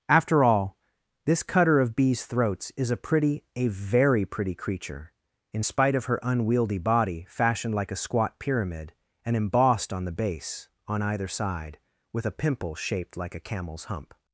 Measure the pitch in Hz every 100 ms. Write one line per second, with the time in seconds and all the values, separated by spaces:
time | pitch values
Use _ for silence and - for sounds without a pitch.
0 | - 156 - 156 123 107 95 _ _ _
1 | _ _ - 160 - 185 170 147 123 113
2 | 131 120 - 117 113 95 - - 123 120
3 | - 160 147 147 _ - 123 98 101 120
4 | 139 117 95 - 95 87 - 95 - 69
5 | 78 _ _ _ _ 110 107 - 135 135
6 | 117 120 123 123 110 120 110 98 85 117
7 | 101 82 90 - 117 113 117 104 98 95
8 | - 120 107 _ - 127 95 82 78 _
9 | _ _ 117 117 104 120 131 107 - 95
10 | 90 87 110 78 - - - _ - 104
11 | 104 104 95 - 101 85 78 78 _ _
12 | _ 117 110 - 156 135 87 78 - 98
13 | 87 - 87 82 - 104 87 80 - 90
14 | 69 - _